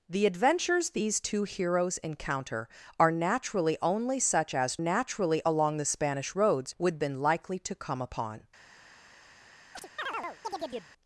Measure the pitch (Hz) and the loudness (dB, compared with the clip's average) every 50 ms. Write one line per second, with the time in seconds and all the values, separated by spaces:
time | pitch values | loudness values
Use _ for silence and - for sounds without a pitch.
0 | _ - 170 202 208 202 180 175 220 277 330 359 - - 349 349 339 - - 175 | _ -4 0 2 2 2 2 4 4 4 4 4 2 2 2 2 2 0 -2 -2
1 | 214 214 208 - - - - 208 208 196 - - 180 175 175 175 180 185 180 - | 0 0 0 -2 -2 -2 -2 -2 -2 -2 -2 -2 0 2 2 2 2 0 -2 -6
2 | - 160 156 - - - 143 135 139 - 123 113 113 - - - - - - - | -6 -8 -8 -6 -4 -4 -4 -4 -4 -6 -6 -6 -6 -8 -16 -20 -20 -18 4 4
3 | 165 160 165 165 170 175 220 262 - - - 196 165 160 156 - - 165 190 220 | 6 6 6 2 2 2 0 0 -2 -2 -2 2 2 2 2 2 2 0 2 0
4 | 233 254 269 262 - - - 165 156 - - 135 127 127 - - 165 165 180 208 | 0 -2 0 0 0 2 2 2 0 2 0 0 0 0 0 -2 0 0 0 0
5 | - - - - 196 160 160 156 - 165 160 156 151 151 151 151 143 - - - | -2 -2 -2 -2 2 2 2 2 2 2 2 4 2 2 2 0 -2 -2 -2 0
6 | 151 143 139 139 135 - - 185 208 214 165 131 131 - - _ 170 180 165 147 | 0 0 0 -2 -4 -4 0 2 2 4 4 2 -2 -8 -6 _ -2 -2 0 0
7 | 151 143 139 131 139 147 165 170 - - 185 185 _ - 196 _ - - 139 127 | -2 -2 -2 0 2 2 2 2 -2 -6 -8 -6 _ -10 -10 _ -6 -6 -4 -4
8 | 127 - - - 117 110 107 113 - _ - - - - - - - - - - | -6 -6 -4 -6 -6 -6 -8 -12 -16 _ -20 -20 -20 -20 -20 -20 -20 -20 -20 -20
9 | - - - - - - - - - - - - - - - - - - - - | -20 -20 -20 -20 -20 -20 -20 -20 -20 -20 -20 -20 -20 -20 -18 -18 -18 -14 -12 -8
10 | - 539 466 453 - 339 214 - - 440 - 330 330 269 247 226 175 - - _ | -8 -6 -6 -6 -6 -8 -10 -8 -8 -8 -6 -6 -6 -6 -8 -10 -10 -12 -20 _
11 | _ | _